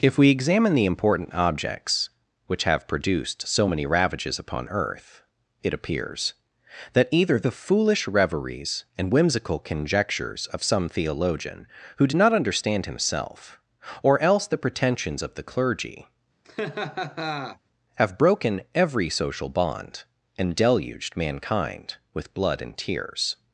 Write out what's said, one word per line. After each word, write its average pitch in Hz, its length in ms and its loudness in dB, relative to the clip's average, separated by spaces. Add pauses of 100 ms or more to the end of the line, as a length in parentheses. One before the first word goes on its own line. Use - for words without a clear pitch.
If 135 160 4
we 139 140 10
examine 170 420 4
the 113 140 4
important 87 440 2
objects, - 760 -2 (380)
which - 160 -2
have 78 240 2
produced 78 600 -2
so 104 200 2
many 78 200 0
ravages 78 540 0
upon - 300 -8
earth, 80 520 -6 (400)
it 85 120 -2
appears, - 600 -6 (600)
that 123 180 4
either 170 260 2
the 113 140 0
foolish 214 560 0
reveries 78 760 0 (120)
and 92 140 0
whimsical 123 480 2
conjectures 76 920 -4
of 85 100 -6
some 95 240 0
theologian 78 800 -2 (300)
who 135 100 4
did 139 80 -2
not 202 180 6
understand 107 540 0
himself, - 760 -8 (440)
or 139 180 6
else 190 240 2
the - 140 -4
pretensions 120 640 -2
of 73 100 -8
the 73 80 -12
clergy, 120 640 -4 (1900)
have 95 220 0
broken 131 440 2 (120)
every 135 360 2
social 71 400 -4
bond 67 560 -2 (320)
and 90 180 0
deluged 95 640 0
mankind 76 800 -4 (160)
with - 200 -8
blood 87 280 -2
and 58 160 -10
tears. - 580 -6 (200)